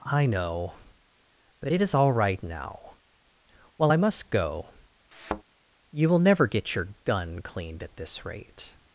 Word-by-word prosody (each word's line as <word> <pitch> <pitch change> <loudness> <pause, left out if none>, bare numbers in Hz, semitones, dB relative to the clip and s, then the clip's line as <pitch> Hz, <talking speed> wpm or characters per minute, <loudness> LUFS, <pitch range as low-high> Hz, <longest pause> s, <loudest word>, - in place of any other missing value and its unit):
"I 145 0 +1
know. 85 - -3 0.9
But 140 - -3
it 180 +4 +2
is 200 -4 +4
all 135 0 +5
right 100 -5 0
now. 80 -1 -12 0.8
Well, 155 -1 +5
I 155 - +6
must 205 +4 +3
go. - - -2 1.3
You 160 +2 +2
will 175 -1 +5
never 185 -5 +6
get 110 -1 -3
your 95 0 -4
gun 85 -3 -3
cleaned 80 -3 -11
at - - -14
this - - -4
rate." - - -12
120 Hz, 150 wpm, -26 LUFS, -, 1.3 s, I